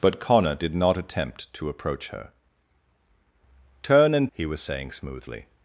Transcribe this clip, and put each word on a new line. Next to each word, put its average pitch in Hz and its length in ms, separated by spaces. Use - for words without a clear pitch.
But 95 180
Connor 92 360
did 78 200
not 90 240
attempt - 560
to 76 160
approach 71 380
her. 52 220
"Turn 151 320
and," 139 180
he 80 140
was 76 160
saying 67 300
smoothly. 60 540